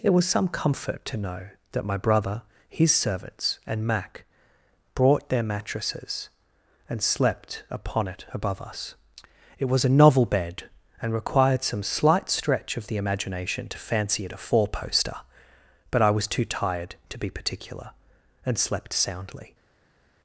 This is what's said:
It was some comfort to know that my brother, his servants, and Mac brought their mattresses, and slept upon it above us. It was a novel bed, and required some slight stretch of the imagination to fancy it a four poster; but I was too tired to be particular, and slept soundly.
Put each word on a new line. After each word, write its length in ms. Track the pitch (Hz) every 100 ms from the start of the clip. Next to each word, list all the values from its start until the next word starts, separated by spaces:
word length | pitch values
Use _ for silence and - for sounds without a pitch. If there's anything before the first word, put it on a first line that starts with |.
It 60 | 208
was 180 | 180 175
some 200 | - -
comfort 580 | - - 135 - -
to 120 | - 110
know 280 | 98 90 95 - _
that 120 | -
my 100 | 101
brother, 460 | 98 113 107 101 107 - _ _
his 240 | - 160
servants, 640 | - 120 92 - - - - -
and 180 | 110
Mac 380 | 113 107 - - _ _ _ _ _ _ _
brought 340 | - 131 147 -
their 140 | 127
mattresses, 880 | 110 104 - 110 - - - - - _ _ _ _ _ _
and 120 | 113
slept 640 | - - 123 - - - -
upon 380 | 104 - 110 98
it 180 | 90 -
above 280 | 107 104 95
us. 340 | - - - - _ - - _ _ _
It 80 |
was 200 | 131 127
a 100 | 123
novel 300 | 139 151 131
bed, 380 | 117 98 87 95 - - _ _
and 120 | 117
required 500 | 113 - 139 135 131
some 200 | - 107
slight 460 | 101 - 151 180 -
stretch 480 | - - 127 - -
of 100 | 107
the 100 | 107
imagination 720 | 98 101 - 92 90 - 104
to 80 | -
fancy 480 | - 110 104 -
it 80 | 92
a 40 | -
four 300 | - 117 104
poster; 480 | - - - - - - _ _ _ _ _ _
but 100 | 123
I 80 | 107
was 160 | 107
too 200 | - -
tired 500 | 107 - 98 90 87 - _
to 100 | 117
be 100 | 101
particular, 640 | - - - - - - _ _ _ _ _
and 140 | - 113
slept 340 | - 98 -
soundly. 580 | - - 90 92 - - _ _ _ _ _ _ _